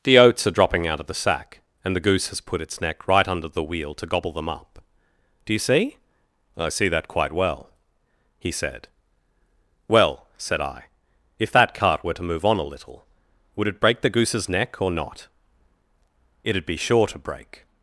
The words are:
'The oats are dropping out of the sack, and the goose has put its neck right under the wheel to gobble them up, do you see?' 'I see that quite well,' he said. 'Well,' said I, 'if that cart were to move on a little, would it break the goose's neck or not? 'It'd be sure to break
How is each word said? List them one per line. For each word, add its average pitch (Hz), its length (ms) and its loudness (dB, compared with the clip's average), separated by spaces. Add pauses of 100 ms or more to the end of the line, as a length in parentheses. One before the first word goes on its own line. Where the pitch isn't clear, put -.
'The 131 140 8
oats 123 300 8
are 98 40 2
dropping 87 360 2
out 78 120 -4
of 71 80 -12
the - 60 -10
sack, - 480 -4 (240)
and 95 100 -2
the 90 60 -2
goose 98 280 0
has - 120 -10
put 82 200 -6
its - 200 -10
neck 82 260 -6
right 95 200 4
under 87 200 -4
the 80 160 -4
wheel 76 300 -6
to 85 140 -10
gobble 87 260 -4
them 80 160 -6
up, - 320 -12 (640)
do 110 80 -4
you 107 60 -2
see?' 190 380 0 (600)
'I 80 120 -2
see 101 180 -2
that 82 200 -2
quite 76 240 -2
well,' 80 380 -2 (720)
he 85 120 -4
said. 67 360 -8 (1000)
'Well,' 92 400 4 (100)
said - 220 -4
I, 69 260 -6 (520)
'if 110 140 -2
that - 240 0
cart 85 280 0
were 85 120 -4
to - 80 -12
move 85 200 -4
on 104 140 2
a 78 80 -4
little, - 400 -18 (520)
would 104 100 -2
it 98 140 -6
break 113 220 2
the 127 80 2
goose's 113 380 0
neck 90 320 -4
or 92 120 0
not? - 340 -8 (1160)
'It'd 95 220 -2
be 82 100 -4
sure 113 320 2
to - 100 -12
break - 480 -12 (160)